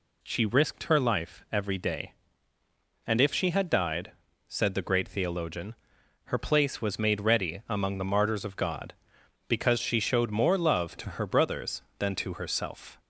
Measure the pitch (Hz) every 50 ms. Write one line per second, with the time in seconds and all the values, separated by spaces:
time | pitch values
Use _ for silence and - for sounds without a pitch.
0 | _ _ _ _ _ - - - 113 104 110 135 147 - - - - - 160 147
1 | 127 120 104 85 85 - - - - _ - 104 101 101 95 92 - 92 80 73
2 | - - _ _ _ _ _ _ _ _ _ _ _ _ _ _ _ _ _ _
3 | _ - 113 113 131 147 - - 185 180 156 196 190 165 - 101 90 82 78 85
4 | 98 - - _ _ _ _ _ _ _ - - 110 101 92 98 90 - 95 92
5 | 92 - - 101 92 87 85 87 85 85 82 87 90 104 113 _ _ _ _ _
6 | _ _ _ _ _ - - 120 - - 151 151 147 135 - - 113 104 - -
7 | 107 107 107 101 101 107 117 110 95 80 82 101 - - 110 101 98 98 98 95
8 | 95 95 98 104 104 107 110 101 - 101 92 - 95 85 78 - - - - _
9 | _ _ _ _ _ _ _ _ _ _ 120 113 - 127 120 117 - - - 113
10 | - - - 120 120 110 104 104 120 160 190 185 170 160 123 92 87 85 - -
11 | - 98 - - 107 95 - 127 156 139 87 71 62 - - - - _ _ _
12 | 104 101 98 - - 98 87 - 85 82 - - - 80 - - - - - -
13 | _